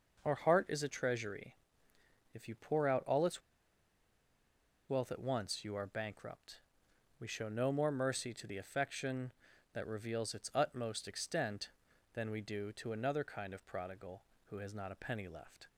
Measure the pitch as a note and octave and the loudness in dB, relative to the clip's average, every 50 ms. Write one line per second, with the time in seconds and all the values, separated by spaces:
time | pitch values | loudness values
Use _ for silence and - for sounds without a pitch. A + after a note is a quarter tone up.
0 | _ _ _ - - D3+ C#3+ - - D#3+ E3+ F#3+ G3 - D#3 C#3+ D3 C3+ - - | _ _ _ -4 0 0 0 4 6 8 8 8 6 2 -2 0 0 -2 -2 0
1 | - B2+ B2 A#2 A2+ G#2 G2 - - C3+ - _ _ _ _ _ _ _ _ _ | 2 2 2 2 -2 -4 -6 -8 -10 -12 -16 _ _ _ _ _ _ _ _ _
2 | _ _ _ _ _ _ - A2+ - - A2+ - - - D3+ D#3 D3 C#3 C3 B2+ | _ _ _ _ _ _ -14 -10 -8 -8 -10 -10 -2 2 2 4 6 6 4 4
3 | - - C3 C#3+ E3 F3 - - _ _ _ _ _ _ _ _ _ _ _ _ | 4 4 4 6 6 4 2 -2 _ _ _ _ _ _ _ _ _ _ _ _
4 | _ _ _ _ _ _ _ _ _ _ _ _ _ _ _ _ _ - C3+ C3 | _ _ _ _ _ _ _ _ _ _ _ _ _ _ _ _ _ 0 2 2
5 | B2 - - - A#2 B2+ C3+ A#2 G2+ - - - - G#2+ G2+ G2+ G2+ F#2+ - A2 | 2 0 -4 -2 0 0 0 0 0 -2 -6 -4 -4 -4 -2 -2 -4 -2 -2 -4
6 | A2 G#2+ G2+ - - - - - _ - - - _ _ _ _ _ _ _ _ | -4 -4 -6 -8 -10 -10 -12 -12 _ -18 -18 -18 _ _ _ _ _ _ _ _
7 | _ _ _ _ A2+ G#2+ - - A2+ G#2+ G#2+ A#2 B2 C3+ C#3 C#3+ D3+ D3+ D3 B2+ | _ _ _ _ -8 -8 -4 -4 -4 -2 2 2 4 4 4 4 4 4 4 4
8 | C3 C3+ B2 - - B2 A2 - - - G2+ F#2+ - - - C#3 C#3 - - - | 2 2 2 0 -2 -4 -6 -6 -8 -6 -6 -6 -6 -2 0 0 0 2 0 -2
9 | - C3+ C3 C3 B2+ - - _ - - - - _ _ _ A2+ F#2 - A2 G#2 | -2 0 0 0 -2 -6 -8 _ -20 -20 -20 -20 _ _ _ -6 -4 -2 -4 -4
10 | A2 A#2 A2+ A2+ A2+ - - G#2 - - - B2+ D3 - - B2 A#2 A2+ G#2+ - | -2 0 0 0 0 0 -4 -6 -8 0 4 4 4 4 2 -4 -2 -2 -2 -4
11 | - G#2 - - - - - E3+ C3+ G#2+ G#2 G2+ - - - _ _ _ _ _ | -8 -8 -6 -8 -4 0 2 2 2 2 0 -4 -8 -10 -12 _ _ _ _ _
12 | _ _ - A#2+ A2+ A2 G#2+ A2 G#2 G#2 G#2+ G2+ G2+ G#2 G#2+ - - A#2+ A2 A2 | _ _ -4 -2 -2 0 -2 -2 -2 -2 -2 -2 -2 -4 -6 -6 -4 -4 -2 0
13 | A#2 C#3 C#3+ D3+ C#3+ - - - G2+ G2 F#2+ F#2+ _ - - G2 F2+ F#2 F#2+ F#2 | 0 2 2 0 -2 -2 -4 -6 -6 -6 -8 -10 _ -6 -4 -4 -4 -4 -6 -8
14 | - F2+ F#2 - _ _ _ _ _ - G#2+ G2 G2+ G2 G#2 G#2 G2 F#2+ F#2+ - | -10 -10 -10 -12 _ _ _ _ _ -10 -6 -6 -6 -6 -4 -4 -6 -6 -6 -6
15 | - - B2 G#2+ G2 F2 E2 D#2 - - - - - - _ | -4 -4 -4 -4 -4 -8 -10 -12 -14 -16 -18 -20 -20 -20 _